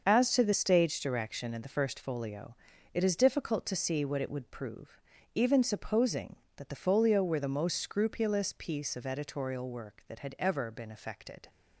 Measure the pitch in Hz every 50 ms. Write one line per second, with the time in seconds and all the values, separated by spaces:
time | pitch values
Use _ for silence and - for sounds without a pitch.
0 | _ - 208 240 254 - - - 233 202 202 - - - 185 175 170 156 - -
1 | - 143 127 120 110 - - - - 117 113 117 110 - - 151 139 127 - -
2 | - - 123 120 117 110 104 101 - - 117 _ - - - - - - _ 180
3 | 180 190 165 - 254 262 - 285 - - 233 - - - 196 - - - 165 151
4 | 147 135 143 139 139 - - 143 120 _ - - 139 113 110 - - - - _
5 | _ _ _ - _ _ _ 208 240 240 277 262 247 - 208 185 - - 214 220
6 | 247 233 156 127 90 - - _ _ _ _ - 143 _ 139 - - 185 196 220
7 | 226 226 214 202 190 175 165 147 139 135 135 143 160 175 - - - - - 202
8 | 214 220 - - 226 214 208 202 202 - - _ - - 156 143 147 - - 127
9 | 123 135 131 139 147 - - 147 135 131 131 127 127 127 120 120 110 104 _ -
10 | _ _ 113 - - 139 139 - - 190 175 147 120 113 110 - 117 110 110 -
11 | - 110 104 _ - - - - - - _ _ _ _ _ _